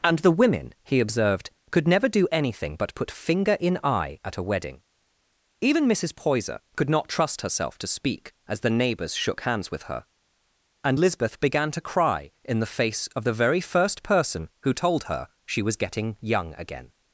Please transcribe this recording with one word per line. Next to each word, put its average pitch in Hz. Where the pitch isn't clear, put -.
And 165
the 180
women, 160
he 135
observed, 107
could 160
never 196
do 202
anything 123
but -
put -
finger 190
in 180
eye 85
at 95
a 95
wedding. 80
Even 294
Missus 190
Poyser 127
could 139
not 156
trust -
herself -
to -
speak -
as 101
the 123
neighbours 113
shook -
hands 113
with -
her, 60
and 135
Lisbeth 170
began 151
to 160
cry 104
in 113
the 110
face 113
of 110
the 117
very 123
first 180
person 156
who 131
told 175
her 69
she -
was 107
getting 107
young 95
again. 64